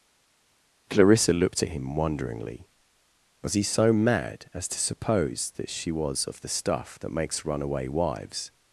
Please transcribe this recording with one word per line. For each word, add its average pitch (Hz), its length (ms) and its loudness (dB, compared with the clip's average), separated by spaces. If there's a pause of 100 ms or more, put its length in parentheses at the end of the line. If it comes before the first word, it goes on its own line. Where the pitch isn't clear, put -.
(880)
Clarissa 101 440 8
looked - 280 2
at 90 80 0
him 69 260 -4
wonderingly. 62 720 -4 (760)
Was - 100 -4
he 101 100 2
so 113 300 4
mad 107 640 2
as 87 140 -8
to - 100 -6
suppose - 760 -2
that - 120 -8
she - 240 -6
was 76 340 -2
of - 140 -12
the - 80 -12
stuff - 520 -4
that - 120 -8
makes 80 320 -4
runaway 71 440 -4
wives? 67 640 -4 (220)